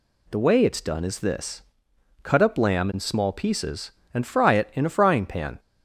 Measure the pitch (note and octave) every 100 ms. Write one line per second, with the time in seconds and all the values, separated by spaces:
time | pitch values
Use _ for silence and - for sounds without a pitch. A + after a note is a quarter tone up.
0 | _ _ _ G#2+ C3 A#3+ A#3 - - D#2+
1 | F2 - G#2 C#2 - - _ _ _ _
2 | _ _ - C#3+ A3 F3 A2 F2+ F#2+ F#2+
3 | - G#2+ G2 - G#3 G#3+ D2+ C#2+ - _
4 | _ A#2+ B2 B3 A3+ G#2+ - - D#3 -
5 | G3+ C#3 F#2 F2+ D2 D2 _ _